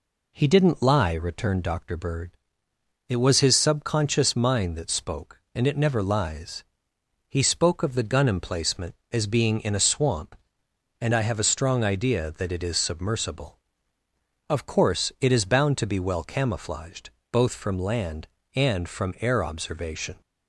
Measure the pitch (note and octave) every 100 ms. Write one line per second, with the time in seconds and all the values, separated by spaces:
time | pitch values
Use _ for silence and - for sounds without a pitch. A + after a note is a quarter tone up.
0 | _ _ _ - D3 F#3+ F#3 - B2 C#3+
1 | F2+ E2 E2+ - A2 F#2+ E2+ E2 - E2
2 | E2+ E2 F#2+ _ _ _ _ _ _ _
3 | _ B2 C3 C3 C#3 - D3+ D3+ - D#3
4 | D3 - C3 A#2+ B2 B2+ F2+ E2 D#2+ -
5 | - D2+ - - _ A#2 B2+ C#3+ D3+ A#2+
6 | F#2+ G#2 E2 D#2 F2 - _ _ _ _
7 | _ _ _ C#3 C3 - E3+ F3 D#3+ B2+
8 | G#2+ C3 C#3 F#2 - F2+ D#2+ - F2 -
9 | _ A#2 G#2 A#2 A2+ A2 G#2+ G2+ - -
10 | D3 E2 D#2 - _ _ _ _ _ _
11 | A#2 A#2 G#2+ A2 G#2 - C3+ B2+ G#2 G2
12 | B2+ G#2 D#2 - F#2 F2 F2 E2 - E2
13 | F#2 A2+ - D2 - _ _ _ _ _
14 | _ _ _ _ _ C#3+ - - C3+ -
15 | - - C3 B2 F#2 B2+ D3 C#3 G#2 G2
16 | F#2 F2 - C3+ C3 F2 - D#2 E2+ -
17 | - _ _ A#2 B2 - G#2 F#2+ F#2+ A#2+
18 | F2 D#2 - _ _ C3 C#3 F#2+ E2+ -
19 | F#2 - A2+ B2 D#2+ D#2+ - - E2 D#2+
20 | - - _ _